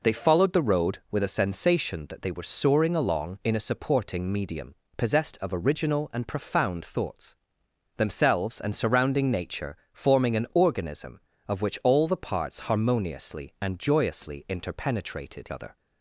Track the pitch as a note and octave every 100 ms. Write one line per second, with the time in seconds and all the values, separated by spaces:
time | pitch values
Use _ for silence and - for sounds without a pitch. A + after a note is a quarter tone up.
0 | A2+ G#2 - D#3+ F#3+ F#3 B2+ F2+ F2 -
1 | _ G#2 G2 - G2 F#2+ F3 F3 - E2+
2 | D2 - F#2+ E2+ - - C#3+ C#3+ D#3+ E3+
3 | A2 D#2+ D#2+ G2 A#2 A2 - A2+ - C3+
4 | - F2+ F#2 G2+ G2 D#2 C2 - _ -
5 | A#2 C#3+ D#3 - F#2 F2+ G2+ D#3 D3+ D3
6 | D3+ A#2+ A#2+ C#3+ - E3+ A2+ F2 - -
7 | F#2 - - - _ _ _ _ _ -
8 | G#2+ - C#3+ F#2+ G#2 - G#2 - A2+ B2
9 | C3 C3+ C3+ G#2 E2+ - D2 - _ -
10 | C#3 C3+ B2+ A2+ A#2 - F3+ A#2 D#2+ D2+
11 | C2 A#1+ _ _ - G2 G#2 - B2+ C#3
12 | D#3+ F3+ - F#2 C#2+ - - G#2+ A2+ B2
13 | F2+ C2+ - D#2 C#2 _ G2 F2+ - D3+
14 | G#2 - - D2 - F2+ F2 - C#3+ A2+
15 | - D#2 C#2 - - C#2 A1 _ _ _